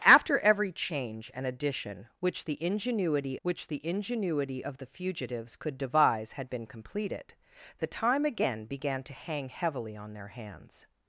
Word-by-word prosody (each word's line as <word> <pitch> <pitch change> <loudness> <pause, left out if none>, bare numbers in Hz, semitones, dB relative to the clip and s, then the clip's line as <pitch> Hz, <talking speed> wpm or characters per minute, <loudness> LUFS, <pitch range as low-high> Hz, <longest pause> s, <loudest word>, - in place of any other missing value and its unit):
After 280 -5 +11
every 210 -1 +5
change 125 -10 -3
and 130 +1 -4
addition 125 -6 -3
which 180 0 0
the 150 -3 -3
ingenuity 175 - +1
which 180 -1 -2
the 150 -1 -5
ingenuity 170 - -1
of 140 -2 -6
the 135 - -9
fugitives 125 -7 -4
could 155 -3 -5
devise 130 -5 +4
had 130 -2 -7
been 115 -3 -5
completed, 140 - -6 0.5
the - - -1
time 255 +6 +3
again 125 - 0
began 135 +2 -3
to 140 - -6
hang 145 -1 -5
heavily 125 -8 -3
on 105 0 -11
their 105 -1 -10
hands. 105 -2 -9
140 Hz, 155 wpm, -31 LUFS, 120-180 Hz, 0.5 s, After